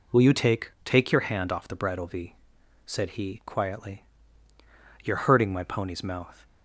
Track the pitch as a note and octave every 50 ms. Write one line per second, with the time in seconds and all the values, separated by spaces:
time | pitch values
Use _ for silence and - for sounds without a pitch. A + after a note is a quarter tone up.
0 | _ _ - A#2+ A#2+ C3+ C#3+ - - A#2+ A2+ - - - _ _ - - - C3
1 | B2+ - - C#3 - - A2+ G2 F#2 F2 F2+ E2+ - - F#2+ F2+ G2+ F#2+ F#2 F2+
2 | F2 E2+ - F2+ E2+ E2+ - - - _ _ _ _ _ _ _ _ - - -
3 | G2+ F2+ - - G2+ F#2+ G2 - _ - - A2+ G2+ F#2+ F#2+ A#2 - G2+ G2 G2
4 | _ _ _ _ - _ _ - _ _ _ - _ _ - - - - - -
5 | - - G2+ - - - C3+ B2 A2+ G2 F#2+ F#2 F2+ - - A2 G2 F#2 F2+ -
6 | - G2 F2+ F2+ F2 - - - - _ _ _